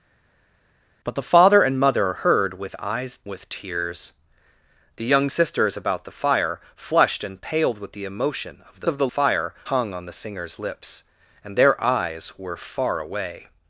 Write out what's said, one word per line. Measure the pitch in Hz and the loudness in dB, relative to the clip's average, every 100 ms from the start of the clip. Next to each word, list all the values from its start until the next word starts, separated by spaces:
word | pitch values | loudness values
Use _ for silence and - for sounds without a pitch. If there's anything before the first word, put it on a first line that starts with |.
| _ _ _ _ _ _ _ _ _ _ | _ _ _ _ _ _ _ _ _ _
But | - | -4
the | 127 | -4
father | 127 170 185 202 | 6 8 8 8
and | 131 131 | 4 2
mother | 139 117 95 | 2 4 0
heard | 92 175 127 98 87 | 2 2 2 0 -4
with | 95 - | -10 -8
eyes | 101 117 127 - 101 | -6 -6 -6 -12 -10
with | 95 - | -10 -10
tears; | - 95 87 85 87 - _ _ _ _ _ _ _ _ - | -12 -4 -4 -4 -6 -14 _ _ _ _ _ _ _ _ -8
the | 117 | 2
young | 139 139 | 2 2
sisters | - 165 - 107 101 | 0 0 2 0 0
about | 98 92 - | -2 -4 -6
the | - | -4
fire | 143 123 82 85 - - | 0 2 0 -4 -12 -20
flushed | - 165 131 - | 0 4 4 2
and | 98 95 | -6 -8
paled | - 160 147 104 | -6 0 0 0
with | 98 | -8
the | 104 | -8
emotion | 98 98 139 135 92 65 - | -8 -2 -4 -4 -10 -14 -20
of | - | -4
the | - | -4
of | 139 | 0
the | 131 | -2
fire | - 143 92 85 - - | 2 2 0 -2 -8 -2
hung | 135 113 | -2 -2
on | 90 | -6
the | 87 | -8
singer's | - 110 98 85 - | -10 -10 -8 -8 -6
lips, | 104 - - - _ _ _ _ | -8 -6 -10 -12 _ _ _ _
and | 104 101 | -6 4
their | 139 - | 4 4
eyes | 120 127 87 82 - - | 0 0 -2 -6 -10 -10
were | 92 | -8
far | 85 - - 127 85 | -8 -8 -4 -2 -2
away. | 78 101 92 85 - _ | -4 -6 -6 -10 -18 _